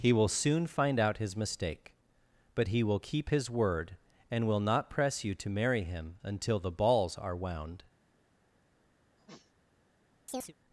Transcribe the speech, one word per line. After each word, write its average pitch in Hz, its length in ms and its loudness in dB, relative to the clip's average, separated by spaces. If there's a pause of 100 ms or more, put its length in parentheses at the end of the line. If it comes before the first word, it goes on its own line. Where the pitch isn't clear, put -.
He 123 120 6
will 107 160 6
soon 156 360 0
find 143 340 0
out 107 180 2
his 101 200 -6
mistake, - 560 -6 (600)
but 110 140 0
he 117 120 0
will 104 160 2
keep 151 360 -4
his 135 200 0
word, 92 480 0 (320)
and 117 180 0
will 104 120 4
not 107 320 0
press 143 340 -2
you 101 80 0
to - 160 -6
marry 110 360 0
him 82 380 -8
until 101 360 -2
the 90 100 -2
balls 104 480 2
are 95 180 -6
wound." 87 480 -6 (3000)